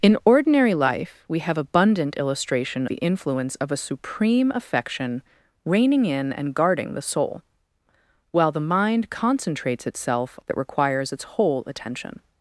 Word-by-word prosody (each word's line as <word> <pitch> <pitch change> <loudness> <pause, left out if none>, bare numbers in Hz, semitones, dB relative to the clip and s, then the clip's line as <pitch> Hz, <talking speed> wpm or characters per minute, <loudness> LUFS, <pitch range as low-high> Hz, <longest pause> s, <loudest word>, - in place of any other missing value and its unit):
In 210 +1 +8
ordinary 265 -1 +6
life, 135 -6 -1
we 160 - -2
have 160 0 -2
abundant 165 0 +3
illustration 130 -2 -2
the - - -5
influence 140 -7 -2
of 140 +2 -5
a - - +1
supreme 225 - 0
affection 125 - -3 0.4
reigning 245 - +4
in 135 -6 -1
and 145 0 -5
guarding 170 +6 +1
the - - -6
soul, - - -2 0.9
while 165 -2 +4
the 155 0 -4
mind 210 +4 +2
concentrates 175 - -2
itself 125 0 -3
that - - -4
requires 135 -1 -1
its 140 - -8
whole 150 - 0
attention. 125 -3 -10
155 Hz, 140 wpm, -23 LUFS, 135-215 Hz, 0.9 s, In